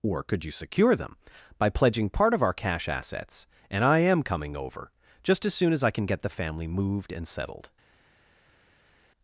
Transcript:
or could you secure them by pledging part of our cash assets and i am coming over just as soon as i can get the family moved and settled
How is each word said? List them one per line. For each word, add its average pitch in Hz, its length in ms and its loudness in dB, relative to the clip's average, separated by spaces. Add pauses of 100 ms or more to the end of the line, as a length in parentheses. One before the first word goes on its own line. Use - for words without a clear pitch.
or 85 200 0
could 90 200 -2
you 78 80 -8
secure 196 440 2
them - 220 -10 (400)
by 107 120 2
pledging 110 400 4
part 226 240 2
of 196 80 2
our 95 120 2
cash 90 360 -4
assets - 580 -6 (220)
and 98 140 0
i 147 160 4
am 175 240 4
coming 73 340 -4
over - 340 -10 (320)
just 185 220 2
as 202 80 0
soon 170 200 2
as 139 100 0
i 117 80 4
can 107 140 -2
get 95 180 -2
the 104 60 -2
family 80 380 -4
moved 98 440 -2
and 82 160 -6
settled - 440 -8 (1500)